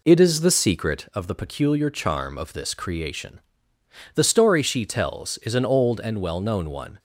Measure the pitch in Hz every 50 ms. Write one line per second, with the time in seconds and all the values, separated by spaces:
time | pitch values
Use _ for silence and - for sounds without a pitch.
0 | _ 156 170 160 180 175 160 151 160 180 - - - 110 87 - - 80 73 -
1 | - - _ 104 87 85 87 - 104 - - - 147 147 147 147 147 147 143 -
2 | - 92 76 71 67 69 69 - 80 - - 78 67 - - - - 98 87 82
3 | 80 71 - - - 50 50 - _ _ _ _ _ _ _ _ _ _ _ -
4 | - - _ - 156 - - 233 226 220 185 156 131 - - 131 104 - - -
5 | 90 69 - - - - - - - 113 113 123 131 113 135 135 123 120 117 -
6 | - 110 110 104 92 85 80 90 98 113 110 98 82 76 71 69 64 - 85 -